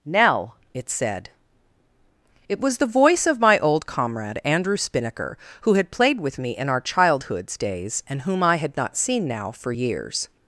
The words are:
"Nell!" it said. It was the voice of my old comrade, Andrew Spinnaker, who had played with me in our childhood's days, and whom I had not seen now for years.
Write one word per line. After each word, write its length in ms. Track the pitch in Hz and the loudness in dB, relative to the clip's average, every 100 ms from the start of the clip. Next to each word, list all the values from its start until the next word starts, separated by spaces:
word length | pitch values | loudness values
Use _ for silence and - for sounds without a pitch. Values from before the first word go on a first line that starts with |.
"Nell!" 520 | 147 190 226 117 101 _ _ | -2 4 4 2 -4 _ _
it 140 | 127 - | -14 -10
said. 420 | - 117 92 - _ _ _ _ _ _ _ _ _ _ _ - | -4 -4 -4 -10 _ _ _ _ _ _ _ _ _ _ _ -8
It 120 | 202 | -2
was 180 | 269 247 | -2 0
the 80 | 262 | 0
voice 400 | 262 285 349 349 | 6 6 6 0
of 140 | 262 | 4
my 180 | 226 208 | 4 6
old 280 | 151 156 - | 4 0 -2
comrade, 540 | - 120 113 107 107 | -4 -2 -4 -6 -4
Andrew 320 | 147 160 185 202 | -2 0 0 -4
Spinnaker, 600 | - 135 113 - 73 - - - | -2 -2 -4 -6 -10 -10 -18 -4
who 120 | 226 | 2
had 160 | 196 180 | 2 2
played 300 | - 254 262 | 2 2 2
with 180 | 147 - | -4 -4
me 160 | 127 | -6
in 140 | 101 139 | -4 -2
our 140 | 127 | -2
childhood's 760 | - - 180 139 - 95 90 - | -2 4 4 4 0 -8 -6 -6
days, 480 | 107 92 95 - - | -6 -4 -6 -8 -8
and 160 | 139 | -8
whom 200 | 143 185 | -4 0
I 140 | 175 170 | 2 2
had 200 | 151 143 | -2 -4
not 220 | 127 - | -6 -4
seen 280 | - 247 160 | -2 -2 -2
now 260 | 113 101 | -4 -6
for 200 | - 123 | -6 -6
years. 600 | 120 123 82 53 - - _ | -2 -2 -4 -6 -8 -10 _